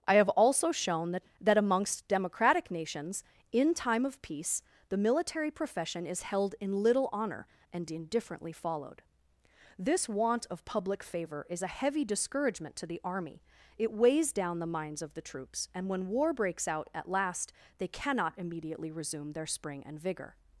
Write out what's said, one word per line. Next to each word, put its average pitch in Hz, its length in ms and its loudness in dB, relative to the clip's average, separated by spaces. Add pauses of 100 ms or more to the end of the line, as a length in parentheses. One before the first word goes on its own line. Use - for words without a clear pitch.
I 196 80 6
have 202 140 8
also 269 420 6
shown 170 400 0
that 202 120 -2 (160)
that 208 180 6
amongst 202 500 2
democratic 220 640 4
nations 160 520 -6 (280)
in 277 220 4
time 240 320 0
of 269 160 -6
peace - 420 -4 (260)
the 190 80 0
military 302 540 2
profession 175 540 -6
is 175 180 -6
held 196 360 0
in 196 240 0
little 247 300 6
honor 202 340 -4 (240)
and 170 180 -6
indifferently 165 640 -4
followed. 156 520 -6 (760)
This 254 300 0
want 226 420 0
of 180 140 -8
public 196 360 -2
favor 156 480 -6
is 170 120 -4
a 185 60 -2
heavy 285 360 -2
discouragement 214 720 -2
to - 100 -8
the 165 180 -8
army; 180 380 -6 (360)
it 220 140 0
weighs 254 420 4
down 175 260 0
the 170 60 -2
minds 156 360 -4
of 160 120 -10
the 160 80 -8
troops, - 520 -8
and 185 140 -4
when 185 200 -2
war 277 260 0
breaks 202 340 -2
out 156 260 -2
at - 160 -8
last, 185 440 -2 (240)
they 185 100 -4
cannot 214 500 -2
immediately 160 540 -6
resume 151 400 -6
their 156 160 -6
spring 143 380 -6
and 151 140 -12
vigor. 175 360 -6 (240)